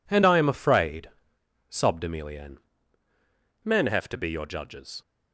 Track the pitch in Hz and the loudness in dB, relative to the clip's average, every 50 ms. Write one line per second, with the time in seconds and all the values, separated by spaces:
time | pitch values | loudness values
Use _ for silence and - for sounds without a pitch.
0 | _ - 202 208 196 185 175 170 151 143 131 - - 151 131 101 85 78 76 80 | _ 0 2 4 6 6 6 6 4 2 -2 0 2 4 4 4 4 0 -6 -12
1 | - - _ _ _ _ _ _ _ _ _ _ _ _ - - - 110 82 82 | -14 -16 _ _ _ _ _ _ _ _ _ _ _ _ -6 0 0 0 0 0
2 | 87 82 82 80 73 73 73 73 73 71 67 - _ _ _ _ _ _ _ _ | -6 -6 -6 -6 -8 -10 -12 -12 -14 -16 -18 -20 _ _ _ _ _ _ _ _
3 | _ _ _ _ _ _ _ _ _ _ _ _ _ 220 220 214 160 104 104 95 | _ _ _ _ _ _ _ _ _ _ _ _ _ 0 0 2 2 2 0 -2
4 | - - - 85 85 82 80 80 76 78 - 80 71 65 - 69 67 - - - | -2 -4 -8 -6 -6 -6 -4 -6 -8 -8 -8 -10 -10 -10 -16 -18 -18 -16 -18 -18
5 | _ _ _ _ _ _ | _ _ _ _ _ _